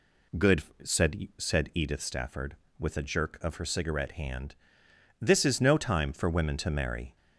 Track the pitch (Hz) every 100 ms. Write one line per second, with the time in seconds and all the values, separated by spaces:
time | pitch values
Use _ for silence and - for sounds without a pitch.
0 | _ _ _ 90 101 87 - _ - -
1 | 82 69 - - - 85 71 85 71 73
2 | - 65 64 - 69 - _ - 80 -
3 | 71 82 78 - 80 - 85 - 80 76
4 | 69 - 69 64 69 - _ _ _ _
5 | _ _ 110 190 147 120 127 151 - 85
6 | 73 - 90 85 78 69 87 73 62 58
7 | 60 _ _